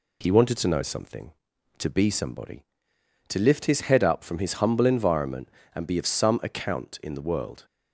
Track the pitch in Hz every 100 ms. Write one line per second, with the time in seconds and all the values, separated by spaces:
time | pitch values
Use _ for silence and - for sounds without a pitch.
0 | _ _ 85 104 120 120 92 76 76 57
1 | 50 52 52 _ _ _ _ _ 76 95
2 | 104 - 65 57 52 60 _ _ _ _
3 | _ _ _ 95 113 147 - 143 - 131
4 | 87 76 - 85 95 - 107 117 123 127
5 | 101 78 69 64 - _ _ - 82 87
6 | - - 110 113 92 - - 69 - -
7 | 78 71 76 80 53 55 _ _ _